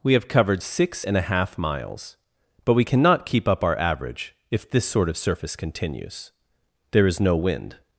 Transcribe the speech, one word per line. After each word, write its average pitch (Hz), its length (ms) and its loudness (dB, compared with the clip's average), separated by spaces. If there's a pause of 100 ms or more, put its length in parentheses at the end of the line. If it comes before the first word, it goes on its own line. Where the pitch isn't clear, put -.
We 131 100 4
have 123 140 2
covered 101 360 2
six - 440 -4
and 101 140 -2
a 90 100 0
half 95 300 -2
miles, 71 600 -8 (500)
but 120 80 4
we 120 100 4
cannot 147 440 2
keep 117 200 0
up 98 160 2
our 85 160 0
average 67 560 -6 (160)
if - 180 -4
this 120 180 0
sort 92 220 0
of 85 80 -4
surface - 380 -4
continues. - 800 -10 (580)
There 104 160 6
is 90 140 0
no 92 160 4
wind. 80 400 -4 (220)